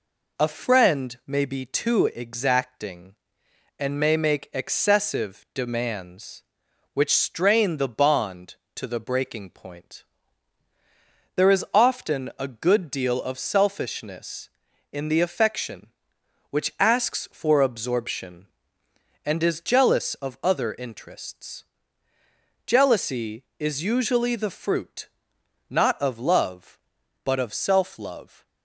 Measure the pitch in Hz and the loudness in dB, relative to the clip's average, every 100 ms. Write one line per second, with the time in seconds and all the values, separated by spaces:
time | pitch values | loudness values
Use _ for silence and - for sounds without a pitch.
0 | _ _ _ - 156 - - 254 220 143 | _ _ _ -2 -2 -2 2 6 6 2
1 | 127 - - 139 139 135 131 - 233 233 | -4 -10 -4 -2 -2 -4 -6 -4 0 2
2 | 151 117 117 117 131 127 - _ 104 87 | 2 0 -10 -4 2 2 0 _ -10 -10
3 | 90 _ _ _ _ _ _ _ 139 143 | -18 _ _ _ _ _ _ _ -4 0
4 | 151 160 156 147 - 131 - - - 202 | 0 2 2 -2 -4 -8 -4 -2 2 2
5 | - 131 104 95 _ 135 123 120 120 104 | 2 -4 -4 -8 _ -6 -4 -2 -2 -4
6 | 90 92 - - _ _ _ _ _ - | -8 -16 -18 -20 _ _ _ _ _ -2
7 | 147 - - - 190 226 202 151 135 113 | 0 2 -2 0 2 4 2 0 -2 4
8 | 143 143 104 90 90 - _ - 120 117 | 4 4 0 -8 -16 -20 _ -10 -6 -6
9 | 110 127 131 113 95 - 95 87 _ - | -2 -2 -2 -8 -12 -14 -16 -16 _ -20
10 | _ _ _ _ _ _ _ _ _ _ | _ _ _ _ _ _ _ _ _ _
11 | _ _ _ - 190 190 180 202 247 - | _ _ _ 2 4 4 4 4 4 2
12 | - 139 127 - 135 120 165 202 165 139 | -4 -4 -4 -6 -8 -2 2 2 0 -2
13 | 123 123 131 131 - 196 196 - 127 - | 0 0 -4 -6 0 2 2 0 -8 -6
14 | 107 92 - - - _ _ _ _ 143 | -10 -12 -14 -16 -18 _ _ _ _ -8
15 | 151 160 170 - 220 - - 92 107 _ | 0 2 2 2 0 0 -10 -12 -16 _
16 | _ _ _ _ _ 147 - - 208 247 | _ _ _ _ _ -4 -4 0 2 2
17 | - - - - 156 151 131 117 120 123 | -2 -8 -12 -6 2 4 4 0 -2 -2
18 | 113 - 90 87 101 _ _ _ _ _ | -2 -10 -10 -16 -20 _ _ _ _ _
19 | _ _ 147 156 170 160 - 254 254 131 | _ _ -4 0 0 -2 0 4 4 2
20 | - - 135 127 180 151 113 101 123 110 | 0 -8 -8 -2 0 0 -2 -4 -10 -12
21 | - 92 - - - - _ _ _ _ | -16 -16 -16 -16 -16 -16 _ _ _ _
22 | _ _ _ _ _ _ - 240 277 214 | _ _ _ _ _ _ 2 4 6 4
23 | - 127 110 110 _ _ 151 139 175 247 | 0 -4 -4 -8 _ _ -4 -2 -2 0
24 | 226 247 240 233 202 - - 156 90 - | 2 0 0 -2 -4 -4 -2 -2 -4 -16
25 | - _ _ _ _ _ _ 139 220 - | -18 _ _ _ _ _ _ 0 0 0
26 | 139 110 131 175 98 92 - _ _ _ | -4 -2 2 2 0 -6 -20 _ _ _
27 | _ _ - 131 117 - - 190 185 - | _ _ -2 -2 -2 -4 2 2 2 -8
28 | 98 85 67 _ _ _ | -10 -10 -14 _ _ _